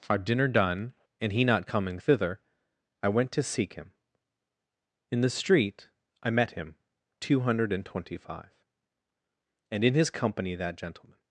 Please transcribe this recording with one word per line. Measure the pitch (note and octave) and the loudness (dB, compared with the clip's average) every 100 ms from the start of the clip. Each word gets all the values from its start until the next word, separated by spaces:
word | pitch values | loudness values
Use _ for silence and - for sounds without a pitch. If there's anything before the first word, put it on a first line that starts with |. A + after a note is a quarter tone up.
| - | 0
Our | G#2 | -2
dinner | G2 A#2+ C3+ | 0 0 2
done, | A2+ F#2+ F2+ A#2 - _ _ | 4 2 0 -6 -14 _ _
and | A2 | -2
he | G2+ | 2
not | B2+ A2 F2 | 4 4 2
coming | A2 F#2+ F2+ | -2 -2 -4
thither, | - C3+ F2 F#2 _ _ _ _ _ _ | 2 2 2 -4 _ _ _ _ _ _
I | G2+ | 0
went | A2 B2 | 0 0
to | - | -4
seek | C3+ - G2 | -4 -4 -4
him: | - D2 _ _ _ _ _ _ _ _ _ _ _ _ | -6 -18 _ _ _ _ _ _ _ _ _ _ _ _
in | B2 | 0
the | B2 | 0
street | - - F#3 G2+ - - _ _ _ | 0 2 4 4 -4 -20 _ _ _
I | A2+ | -2
met | A#2 A#2 | 0 0
him, | - D#2+ - _ _ _ _ | -4 -12 -16 _ _ _ _
two | - C3+ | 0 0
hundred | B2 A2+ A2+ | 2 0 0
and | F#2 | -2
twenty | F#2+ F#2 - E2+ | -4 -10 -8 -14
five | - D#2+ - _ _ _ _ _ _ _ _ _ _ _ _ | -12 -14 -14 _ _ _ _ _ _ _ _ _ _ _ _
And | G#2+ | 2
in | A#2+ | 2
his | C#3 E3 | 4 0
company | - A#2 G#2 F#2+ | 0 -2 -2 -6
that | F2+ F2+ | -4 -6
gentleman. | E2+ E2+ - - _ _ | -8 -12 -14 -20 _ _